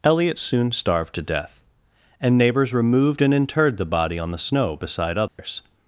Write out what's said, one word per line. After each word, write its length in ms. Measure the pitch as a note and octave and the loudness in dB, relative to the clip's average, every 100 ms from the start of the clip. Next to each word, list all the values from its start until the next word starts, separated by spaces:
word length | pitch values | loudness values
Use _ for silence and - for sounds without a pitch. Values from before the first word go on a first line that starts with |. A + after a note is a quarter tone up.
Elliot 360 | D3+ E3 E3+ - | 4 2 0 -2
soon 340 | - B2 A#2+ | -2 0 0
starved 420 | - - E2+ E2 - | -2 0 0 -2 -8
to 60 | |
death, 380 | D#2 D#2 - _ _ _ _ _ _ _ | -4 -6 -6 _ _ _ _ _ _ _
and 180 | B2+ B2 | 2 4
neighbors 340 | A#2+ B2 B2+ | 4 2 0
removed 480 | B2 A#2 B2+ C#3+ D3 | 0 2 4 2 2
and 140 | C#3 | 2
interred 440 | C#3+ C#3 D#3 D3+ G2+ | 2 0 0 0 0
the 60 | |
body 340 | E2+ E2 D#2+ E2+ | -2 0 -2 -4
on 120 | E2 | -6
the 80 | E2+ | -6
snow 380 | - C#3 A#2 D2+ | -2 -2 -2 -4
beside 420 | - - E2+ F2 | -8 -4 -4 -2
others. 440 | G#2+ - - - _ _ | -4 -6 -12 -12 _ _